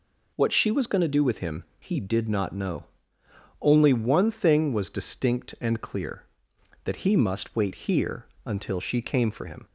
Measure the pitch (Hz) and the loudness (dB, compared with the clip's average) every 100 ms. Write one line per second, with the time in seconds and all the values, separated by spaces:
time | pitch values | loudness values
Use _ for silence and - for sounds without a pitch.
0 | _ _ _ - 139 - 214 240 247 185 | _ _ _ 0 0 2 0 0 0 0
1 | 165 143 139 - 85 78 - _ - 165 | 2 2 2 0 -4 -6 -10 _ -6 -6
2 | 98 113 113 104 95 98 95 82 - _ | 0 0 0 -2 -2 -2 -4 -4 -10 _
3 | _ _ _ - - _ 151 151 151 120 | _ _ _ -20 -20 _ 4 6 6 4
4 | 113 151 220 - 175 151 156 110 98 - | 2 2 2 2 2 4 2 0 -2 -4
5 | - - 123 123 - - 117 113 - 101 | -4 0 0 0 -4 -6 -2 -2 -4 -6
6 | 78 50 _ _ _ _ - _ - - | -6 -8 _ _ _ _ -20 _ -6 -2
7 | 185 208 101 95 - - 101 - - 175 | 2 4 2 0 -4 -2 -2 -2 -2 0
8 | 92 - - _ - 98 - 92 - 123 | 0 -6 -14 _ -6 -6 -4 -6 -2 -4
9 | - 131 113 - 85 - - | -2 0 0 -2 -12 -12 -16